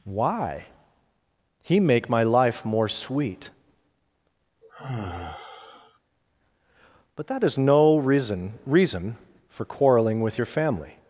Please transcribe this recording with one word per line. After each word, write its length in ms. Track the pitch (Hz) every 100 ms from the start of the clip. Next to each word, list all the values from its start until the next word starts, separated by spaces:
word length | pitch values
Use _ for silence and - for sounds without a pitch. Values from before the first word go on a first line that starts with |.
Why? 600 | 104 98 131 226 110 73 - _ _ _ _ _ _ _ _ _
He 180 | - 185
make 300 | 175 120 -
my 140 | 117
life 420 | 113 120 123 113
more 240 | 113 110 110
sweet." 600 | - - 135 135 90 - _ _ _ _ _ _ _ _ _ _ _ - - 139 120 92 87 87 - - - - - _ _ _ _ _ _ _ _ _ _ _ _ _ -
"But 120 | 151
that 140 | 262
is 140 | 190 -
no 400 | 135 147 156 156
reason 640 | 131 139 120 95 92 113 -
reason 500 | 165 185 92 92 113 _ _ _
for 160 | -
quarreling 560 | 113 - 139 123 113 110
with 180 | 113 117
your 100 | 117
family." 520 | - 156 98 73 -